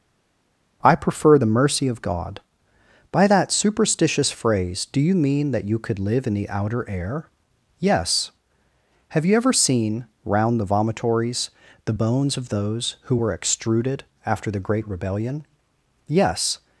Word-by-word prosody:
'I - - +8
prefer 150 -2 +5
the 115 - +1
mercy 135 +5 +2
of 120 -1 -5
God.' 85 -1 -6 0.7
'By 195 +5 +5
that 195 -5 +4
superstitious 205 - +3
phrase, 95 -5 -2
do 135 - -3
you 165 +7 +3
mean 145 -3 +1
that 105 -4 -3
you 110 +2 -2
could 100 - -6
live 115 +6 -1
in 105 - 0
the 100 0 -4
outer 105 +5 -4
air?' 100 - -7 0.5
'Yes.' - - +2 0.8
'Have 160 0 -1
you 210 +4 +5
ever 260 +3 +4
seen, 120 - +2 0.2
round 110 +3 +1
the 100 - -2
vomitories, 115 +3 -1 0.4
the 115 - -2
bones 125 +6 0
of 125 -2 -8
those 105 +3 -3
who 130 - 0
were 115 -3 0
extruded 115 +4 -1 0.2
after 110 0 -3
the 105 -1 -5
Great 105 +2 -3
Rebellion?' 105 - -6 0.6
'Yes.' - - +1
115 Hz, 145 wpm, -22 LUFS, 105-140 Hz, 0.8 s, I